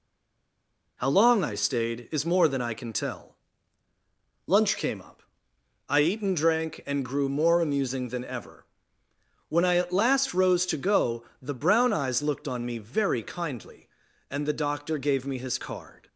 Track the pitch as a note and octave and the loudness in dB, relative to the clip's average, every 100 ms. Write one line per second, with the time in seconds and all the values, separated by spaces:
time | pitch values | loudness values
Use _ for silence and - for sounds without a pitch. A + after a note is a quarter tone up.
0 | _ _ _ _ _ _ _ _ _ _ | _ _ _ _ _ _ _ _ _ _
1 | C3 D#3+ A#3 A#3 C#3 G#2 - A#2+ A#2 A#2 | 2 4 4 4 0 -4 -2 0 -2 -4
2 | A2+ D3+ E3 F3+ D#3+ C3 A#2+ A2+ A#2+ - | -6 -4 0 4 4 2 -4 -6 -6 -4
3 | C#3 F#2 - _ _ _ _ _ _ _ | -4 -6 -14 _ _ _ _ _ _ _
4 | _ _ _ _ - G3 G#3+ - C#3+ G2+ | _ _ _ _ 2 4 4 -2 -4 -4
5 | D#2+ - _ _ _ _ _ _ - C#3+ | -10 -20 _ _ _ _ _ _ -2 2
6 | D3+ A3 G3+ E3+ D#3+ D#3+ D#3+ - - C#3+ | 2 2 0 2 2 2 -4 -8 -4 -4
7 | B2 C#3 C#3 C#3 E3 F3 D#3+ C#3+ C3 B2+ | -2 -2 0 2 2 2 2 0 -2 -4
8 | B2+ B2 B2+ B2+ F#2+ D#2+ _ _ _ _ | -4 -6 -4 -8 -8 -18 _ _ _ _
9 | _ _ _ _ _ E3 F3+ F3 F3 F3+ | _ _ _ _ _ 2 4 2 2 2
10 | A#3 C4+ - F3 F#3 F3+ - D3 E3 G3+ | 2 2 0 2 4 2 0 -2 2 2
11 | B2+ A#2 - _ B2+ B2+ D3+ A3 B3 F3+ | 2 -2 -10 _ -8 -2 2 4 2 2
12 | C3 B2 D3 C#3+ C#3+ B2 A#2+ A#2 G#2 E3 | 0 0 -2 -2 -4 -4 -4 -6 -4 -2
13 | G3+ B2+ - - E3 A#2+ F2+ D2+ _ _ | 0 0 -4 -6 -4 -4 -10 -18 _ _
14 | _ _ _ C#3+ D3 C#3 D3 D3 - D3+ | _ _ _ -2 -2 0 -2 -2 -2 -2
15 | C#3 C#3 B2+ C3 B2+ - - G#2 D#2 - | 2 0 0 -4 -4 -6 -6 -8 -10 -20
16 | _ | _